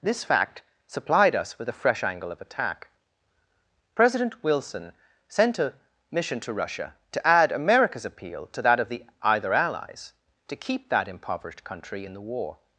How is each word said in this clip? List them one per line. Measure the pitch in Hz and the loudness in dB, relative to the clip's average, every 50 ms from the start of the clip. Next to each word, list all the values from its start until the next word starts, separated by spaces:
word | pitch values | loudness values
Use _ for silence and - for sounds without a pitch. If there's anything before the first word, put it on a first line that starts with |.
| - | 0
This | 190 240 - - | -2 -2 -2 0
fact | - 147 98 98 - _ - _ _ _ _ _ | 2 2 2 2 -2 _ -20 _ _ _ _ _
supplied | _ - 139 - - 156 185 208 190 127 | _ -8 -8 -2 2 4 6 6 6 4
us | 98 85 - - - | 0 -4 -6 -10 -8
with | 120 120 | -6 -6
a | 110 | -6
fresh | - - 135 113 - - | 0 2 2 2 2 -2
angle | 98 92 87 90 87 | -4 -4 -6 -8 -10
of | 85 _ | -10 _
attack. | - _ - - 127 101 85 _ - _ _ _ _ _ _ _ _ _ _ _ _ _ _ _ _ _ _ _ _ _ _ | -12 _ -6 -4 -4 -4 -4 _ -12 _ _ _ _ _ _ _ _ _ _ _ _ _ _ _ _ _ _ _ _ _ _
President | - 226 247 240 240 247 233 - _ - | 4 4 4 4 0 -4 -4 -4 _ 0
Wilson | 156 151 139 123 - - 92 85 85 _ _ _ _ _ _ _ | 0 0 0 0 -6 -12 -12 -12 -12 _ _ _ _ _ _ _
sent | _ - - 214 240 233 - | _ 2 4 4 4 4 0
a | 151 135 - _ _ _ _ _ _ _ 147 | -2 -2 -4 _ _ _ _ _ _ _ -4
Mission | 170 170 - 139 117 | -4 -2 -2 -6 -6
to | - - | -6 -6
Russia | 110 101 85 - - - 78 73 - _ _ _ | -4 -4 -4 -6 -6 -10 -10 -10 -12 _ _ _
to | - - - | -8 0 4
add | 160 170 170 165 - | 6 6 6 6 4
America's | - 131 147 175 226 254 254 - - 127 - | 2 -2 2 4 4 4 4 2 0 -8 -10
appeal | 104 _ - 104 87 85 73 76 | -10 _ -10 -12 -10 -10 -10 -12
to | - - - | -10 -10 0
that | 123 123 120 120 | 4 4 4 4
of | 113 - | 2 -4
the | 120 - - - _ _ | -6 -10 -10 -18 _ _
either | - 107 110 107 104 95 98 | 2 2 2 2 2 0 0
Allies | 131 165 165 113 - - - - - - - _ _ _ _ _ _ _ | 2 0 0 -4 -8 -10 -14 -16 -18 -18 -20 _ _ _ _ _ _ _
to | - 143 | -12 -12
keep | - - - 262 262 _ _ | -10 -4 -4 -4 -4 _ _
that | 131 104 95 | 0 0 0
impoverished | 101 90 87 - - 92 87 - 85 - - _ | -2 -10 -12 -6 -6 -6 -6 -6 -12 -14 -14 _
country | - 95 85 - - 104 98 98 | -12 -12 -12 -10 -10 -10 -10 -10
in | 95 95 | -12 -12
the | 101 | -12
war. | 101 110 123 127 101 76 82 _ _ _ _ | -12 -10 -8 -6 -8 -8 -10 _ _ _ _